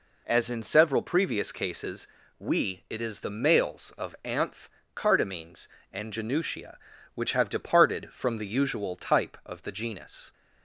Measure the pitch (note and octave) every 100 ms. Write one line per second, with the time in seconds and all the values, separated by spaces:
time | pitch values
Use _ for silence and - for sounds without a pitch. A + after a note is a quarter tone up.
0 | _ _ - A#2+ A#2 A#2 A2 D3+ D#3+ C3
1 | - F3 F3+ G#2+ G2 - F#2+ F2 G#2 G2
2 | - _ _ _ G#2 F3 G#2+ F#2 _ A2
3 | A#2 G2+ G#2+ G#2 C#3 D#3+ E2+ D2+ - -
4 | F#2 - B2 B2 E3 - - _ _ -
5 | G#3+ F3+ G#2 F2+ E2 E2+ - - _ G2+
6 | A2 A2+ A2 C#3+ - - F2+ - - -
7 | - - A#2 B2+ A2+ A2+ - E3+ C#3+ F2+
8 | - - B2+ A2+ G#2 A2+ C#3 A2+ G2+ F2+
9 | - C#3+ F2 - - F2+ - G2 A#2 F#2+
10 | D2 - - _ _ _